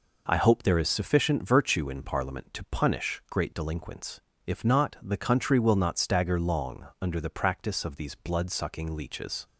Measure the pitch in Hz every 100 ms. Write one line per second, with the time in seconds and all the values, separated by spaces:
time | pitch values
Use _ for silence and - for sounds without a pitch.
0 | _ _ - 87 107 117 - 85 78 -
1 | - 147 - 147 104 131 - 95 69 67
2 | 67 69 65 65 - - - - 147 69
3 | - - _ - 85 - 78 82 - 90
4 | - - _ _ - 87 113 135 147 -
5 | 98 101 - 123 - 135 113 101 87 -
6 | - 92 90 87 85 82 64 58 - _
7 | 92 82 73 - 95 90 110 - 82 69
8 | 73 - - 85 90 - 76 - 80 78
9 | 69 - - - -